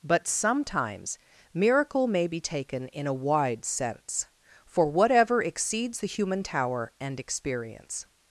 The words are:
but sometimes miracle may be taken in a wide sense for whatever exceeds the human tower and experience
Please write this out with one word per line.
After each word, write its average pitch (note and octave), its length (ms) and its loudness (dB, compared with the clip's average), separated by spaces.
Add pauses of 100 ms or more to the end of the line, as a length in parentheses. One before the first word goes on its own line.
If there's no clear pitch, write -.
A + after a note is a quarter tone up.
but E3+ 240 2
sometimes F3+ 880 -2 (360)
miracle C4 540 4
may F3+ 200 2
be E3 140 -4
taken C3 480 -6
in C#3+ 180 -6
a C#3 60 0
wide C3+ 520 0
sense - 600 -4 (380)
for E3 220 2
whatever A#3 540 6
exceeds A3+ 580 -4
the G#3+ 80 -4
human F#3+ 360 -2
tower B2 560 -2
and C3+ 200 -6
experience A#2+ 880 -8 (240)